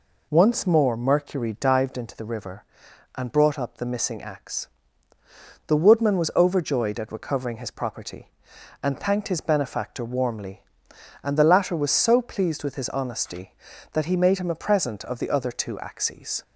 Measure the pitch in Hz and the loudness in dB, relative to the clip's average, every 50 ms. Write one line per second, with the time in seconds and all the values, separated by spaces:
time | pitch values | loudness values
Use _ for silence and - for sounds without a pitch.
0 | _ _ _ _ _ _ 147 160 196 233 233 - - 185 170 156 143 127 117 117 | _ _ _ _ _ _ 4 6 6 6 4 0 0 2 4 4 4 2 0 0
1 | 120 131 143 147 - - - 139 117 113 107 _ - 135 131 131 135 131 - 131 | 0 2 0 0 0 -4 -6 -4 -4 -4 -4 _ 2 2 4 2 2 0 -4 -8
2 | 117 104 - - 110 110 117 110 - 95 92 101 _ _ _ _ - - - - | -8 -8 -10 -10 -8 -6 -6 -6 -6 -10 -12 -14 _ _ _ _ -20 -20 -20 -20
3 | _ _ - - 127 120 - 147 151 151 143 - 127 - _ - 120 123 123 117 | _ _ -8 -6 -6 0 4 4 4 4 4 0 -6 -8 _ -6 -4 -4 -2 -4
4 | - - 120 98 64 107 95 - _ - - - - _ _ _ _ _ _ _ | -4 -6 -6 -8 -10 -12 -14 -14 _ -10 -10 -10 -10 _ _ _ _ _ _ _
5 | _ _ _ _ _ _ - - - - - _ _ - 156 151 160 202 226 226 | _ _ _ _ _ _ -20 -20 -20 -20 -20 _ _ 0 0 4 8 6 6 8
6 | 226 214 196 180 165 - - - 175 180 185 185 156 - 143 123 117 104 104 113 | 6 2 2 2 0 0 2 2 2 4 2 0 0 0 -2 0 0 0 -2 -4
7 | 107 - - 110 - - 143 127 131 120 117 104 - - _ - 123 110 - - | -6 -6 -8 -10 -4 -4 -4 -2 -2 -4 -6 -6 -10 -12 _ -6 -6 -6 -6 -8
8 | 98 - - - - _ _ _ _ _ - - - - - _ - 143 135 - | -12 -12 -12 -14 -16 _ _ _ _ _ -20 -20 -20 -20 -16 _ -4 -4 -4 -2
9 | - 196 202 208 202 - 190 147 - - 156 147 143 - - 120 104 - _ - | -2 0 0 0 0 -2 -4 -4 0 0 2 2 0 -2 -4 -6 -6 -6 _ -8
10 | 120 117 123 127 127 123 113 107 101 95 98 - _ _ _ _ _ _ - - | -6 -4 -2 0 0 0 -2 -4 -8 -10 -12 -14 _ _ _ _ _ _ -20 -20
11 | - - - - - 143 143 143 151 160 175 202 185 - 185 156 147 143 - - | -20 -20 -20 -8 -4 -2 4 4 6 8 6 6 4 0 -2 -2 -2 -2 0 0
12 | - - 233 254 240 - - - 190 170 151 - - 143 - - 123 - - 135 | 2 4 2 2 2 -2 -4 -2 -2 -2 -2 -2 -6 -6 -6 -6 -8 -4 -4 -4
13 | 131 127 113 - - - 90 90 95 - _ _ - - - - - - - 156 | -4 -4 -6 -8 -8 -8 -8 -10 -10 -12 _ _ -20 -20 -20 -20 -20 -4 -4 -2
14 | 147 160 185 180 180 185 190 185 180 175 165 - - - 208 190 - 123 107 98 | 0 0 0 2 4 2 2 2 -2 -4 -6 -4 0 0 0 2 2 -2 -6 -8
15 | - - 123 117 131 - - 139 123 123 - - - 123 110 - - - - - | -6 -8 -6 -4 -2 0 0 0 0 -2 -6 -4 -6 -6 -6 -8 -8 -12 -10 -8
16 | - - - - - - - - - _ _ | -8 -8 -8 -10 -12 -10 -10 -10 -10 _ _